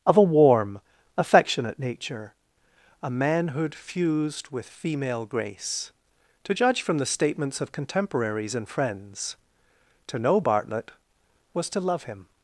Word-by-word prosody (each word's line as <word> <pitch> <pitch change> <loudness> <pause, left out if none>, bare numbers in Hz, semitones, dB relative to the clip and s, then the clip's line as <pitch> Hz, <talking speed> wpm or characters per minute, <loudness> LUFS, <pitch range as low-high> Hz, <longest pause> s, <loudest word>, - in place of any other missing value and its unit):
Of - - +5
a - - +12
warm, 130 - +7 0.4
affectionate - - +4
nature, 120 -4 -7 0.7
a - - -4
manhood 155 +3 0
fused 155 -4 -2
with 125 -6 -7
female 135 -8 -4
grace, 105 -4 -4 0.5
to 200 - -1
judge 250 +4 +3
from 180 -5 0
the 135 - 0
statements 145 -1 -1
of - - -5
contemporaries 130 - -3
and 115 -4 -5
friends, 100 -1 -4 0.7
to - - -5
know 185 - +3
Bartlett 110 - -1 0.6
was 170 -1 -2
to 200 - -2
love 175 -4 -1
him. 95 -3 -14
135 Hz, 130 wpm, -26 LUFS, 110-170 Hz, 0.7 s, a